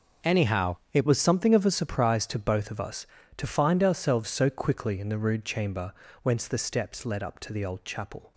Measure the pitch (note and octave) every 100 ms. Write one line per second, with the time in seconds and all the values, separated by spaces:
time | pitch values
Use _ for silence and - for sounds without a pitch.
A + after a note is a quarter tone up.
0 | _ _ E3 F#3 A#2+ G#2+ F2+ F2+ _ D3
1 | C#3 C#3 - F3+ A3+ A3 G3 - D#3 -
2 | A#2 A2+ - A#2 G#2 G#2+ G#2 G#2 - -
3 | - - _ - - - D3 F3+ F#3+ E3+
4 | - A#2+ G#2 - C#3 - - - A2+ G2
5 | G2+ G#2+ A2 A2 - - G#2 F#2 F2+ -
6 | - - B2 A#2 - B2 - B2+ G2+ -
7 | A#2+ G2+ F#2+ - - G#2+ F#2+ F#2 - -
8 | G#2 - -